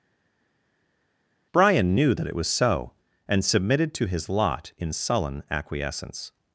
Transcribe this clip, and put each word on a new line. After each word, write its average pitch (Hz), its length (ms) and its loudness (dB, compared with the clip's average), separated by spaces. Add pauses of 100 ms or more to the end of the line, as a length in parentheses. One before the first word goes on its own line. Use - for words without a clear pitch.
(1500)
Brian 143 460 4
knew 131 180 4
that 80 140 -2
it - 80 -6
was 80 120 -2
so, 82 440 0 (340)
and 98 180 2
submitted 135 500 2
to 123 120 -2
his 87 220 -4
lot 95 500 -2
in 82 140 -4
sullen 73 640 -4
acquiescence. - 800 -8 (240)